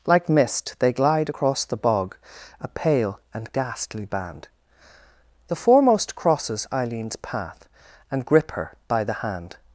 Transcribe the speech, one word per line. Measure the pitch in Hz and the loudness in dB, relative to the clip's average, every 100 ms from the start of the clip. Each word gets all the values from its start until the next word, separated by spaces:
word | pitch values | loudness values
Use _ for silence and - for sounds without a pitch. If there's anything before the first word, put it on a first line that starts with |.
Like | - 175 - | 4 4 6
mist | 156 123 - - - | 4 4 -2 -10 0
they | 127 | 0
glide | 123 139 156 147 | 2 2 2 -2
across | - 135 135 | -2 -2 -2
the | - 117 | -6 -2
bog, | 120 104 92 - - - - - | 0 0 -2 -10 -20 -20 -20 -14
a | - | -12
pale | - 165 139 104 101 _ | -4 0 2 0 -6 _
and | 113 113 | -12 -6
ghastly | 135 127 - - 110 | -6 -6 -8 -10 -10
band, | 101 98 90 - - _ _ _ - - _ _ _ _ _ | -6 -6 -6 -12 -20 _ _ _ -20 -20 _ _ _ _ _
The | 170 | -2
foremost | - 262 262 220 - - | 6 6 6 4 0 -2
crosses | 175 151 - 107 - | 0 0 -2 -8 -4
Eileen's | 131 120 113 110 - | -4 -4 -6 -8 -10
path | - 113 92 - - _ - - _ | -8 -6 -8 -12 -20 _ -20 -20 _
and | 135 127 | -6 4
grip | 156 - | 2 2
her | - 80 - _ | -10 -10 -12 _
by | 117 | -2
the | 107 | -2
hand. | - 110 92 87 - _ | -4 -4 -6 -10 -18 _